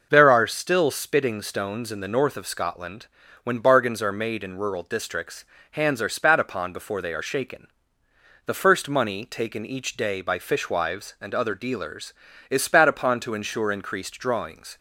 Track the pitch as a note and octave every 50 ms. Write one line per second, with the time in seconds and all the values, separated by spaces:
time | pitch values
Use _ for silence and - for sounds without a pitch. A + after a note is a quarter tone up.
0 | _ _ D3 D3 D3 C#3 B2 A#2 A2 G#2 - - - - F3+ F#3 E3 C3+ - -
1 | - - - C#3+ C3+ B2 A2 G#2 G#2 - - A2 G2+ G2 G2+ A#2 A#2+ A2 A2 G2+
2 | F#2+ F#2+ G#2+ B2+ D3 C#3 - G#2+ F#2 - - - F2 F2 - - F2+ F2 F#2+ A#2
3 | - _ _ _ _ - - _ _ A#2+ B2 A#2+ G#2 C3 C3 C3 A#2+ A#2+ A#2 G#2
4 | A2+ G2+ G2 G#2 A2 A2+ A2+ G#2+ G2 F#2 F#2 F#2 G#2 G#2 F#2+ F2 E2+ _ A2+ A2
5 | - - - - E2+ - - - - _ _ - - _ - D3+ D3+ D3+ C#3 A2
6 | A2 F#2+ - - - D#3 D#3+ C#3+ - - - F#2+ F2+ F2+ F2 F#2 - - A2 F#2+
7 | F2 E2+ D#2+ D#2 - - - C#3 B2 - - - - _ _ _ _ _ _ _
8 | _ _ _ _ _ _ _ _ _ - A#2 - - F#3+ F#3 - - C#3+ C#3+ C#3
9 | A#2 G#2+ G2 G2 A#2 _ - - A#2 A2 - A2 G#2+ - C3+ C3 B2+ - - -
10 | A#2 G#2 G2 F#2 F2+ - F#2 F2+ - - D3 C#3 - - G2+ E2+ E2 E2 F2+ G#2
11 | - - - _ G#2+ G2+ A#2+ A2 A#2+ A2 G2+ F#2 A#2+ B2 B2+ G2+ E2+ D2+ - G#2+
12 | - - _ _ - - - - - _ C3 C#3 - - - E3 D#3 D3 C3+ -
13 | - B2+ B2 A#2+ - B2 A2 G#2+ G#2 - - B2 A2 G#2 G2+ G2 - - - F#2+
14 | F#2 - - - - B2+ A#2+ G#2+ F2 D#2 - - - - - _